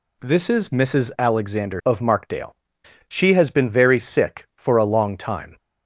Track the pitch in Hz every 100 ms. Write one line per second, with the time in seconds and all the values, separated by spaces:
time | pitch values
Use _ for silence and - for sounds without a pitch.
0 | _ _ 127 170 - 233 196 127 131 143
1 | 117 - 120 110 101 104 101 92 127 113
2 | 117 104 - 67 - _ _ _ - _
3 | _ - 190 185 147 147 127 110 127 127
4 | - - 90 - _ _ - 117 104 110
5 | 104 98 - 92 82 - _ _